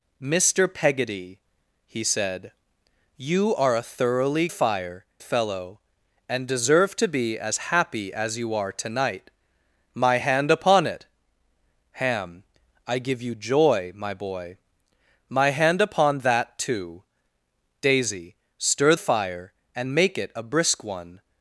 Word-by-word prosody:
'Mister 170 +6 +4
Peggotty,' 115 - -2 0.5
he 115 - -8
said, 95 -4 -1 0.7
'you 185 +10 0
are 135 -3 +2
a 115 - -2
thoroughly 130 +7 0
fire 90 - -3
fellow, 105 -4 -4 0.5
and 125 +1 -4
deserve 150 +10 +3
to 230 - +1
be 120 -7 -3
as 110 +8 -4
happy 130 - 0
as 110 +1 -4
you 115 -2 -5
are 100 -2 -3
tonight. 115 -2 -4 0.6
My 125 +1 +3
hand 135 +3 +1
upon 185 +1 +6
it! - - -7 0.9
Ham, 105 -8 -4 0.4
I 120 +1 -1
give 125 -1 -5
you 120 -2 -7
joy, 110 - +2
my 105 -1 -7
boy. 95 -2 -10 0.7
My 135 +1 +3
hand 160 +6 +3
upon 150 -9 +2
that, 120 -2 0
too! 90 -1 -5 0.8
Daisy, 115 -11 +1 0.2
stir 150 +4 +4
fire, 90 - -3 0.2
and 125 +2 -6
make 185 +4 +3
it - - -5
a 115 - -8
brisk 160 +6 +1
one! 90 -2 -11
125 Hz, 125 wpm, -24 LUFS, 100-145 Hz, 0.9 s, upon